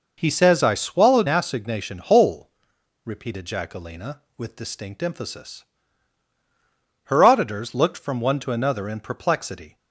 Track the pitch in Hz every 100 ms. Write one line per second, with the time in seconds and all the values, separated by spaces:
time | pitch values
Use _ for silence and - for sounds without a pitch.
0 | _ _ 160 - 180 165 123 101 - -
1 | 226 262 165 165 - 123 107 110 - 90
2 | - 226 147 73 _ _ _ _ _ _
3 | - 101 123 98 87 101 85 95 85 82
4 | 113 143 _ - 113 - 110 - 98 98
5 | 170 - - - - - _ _ _ _
6 | _ _ _ _ _ _ _ _ _ _
7 | _ 139 202 254 113 104 117 123 170 185
8 | - 123 120 139 - 117 135 110 98 110
9 | - 123 - 160 - 92 80 _ _